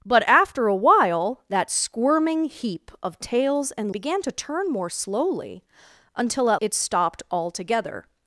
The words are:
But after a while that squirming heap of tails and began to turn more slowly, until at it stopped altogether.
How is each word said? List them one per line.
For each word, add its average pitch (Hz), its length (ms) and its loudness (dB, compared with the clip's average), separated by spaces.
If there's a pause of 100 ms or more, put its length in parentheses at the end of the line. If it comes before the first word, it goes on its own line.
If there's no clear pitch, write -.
But 226 220 4
after 269 400 4
a 202 80 4
while 208 720 4
that 190 200 0
squirming 320 760 0
heap - 460 -8 (120)
of 180 160 -6
tails 269 520 -2
and 208 240 -6
began 269 320 -4
to 185 100 -6
turn 349 380 -6
more 190 200 -4
slowly, 196 760 -6 (540)
until 240 320 0
at 214 120 2
it 214 140 -2
stopped - 560 -2
altogether. 175 800 -6 (180)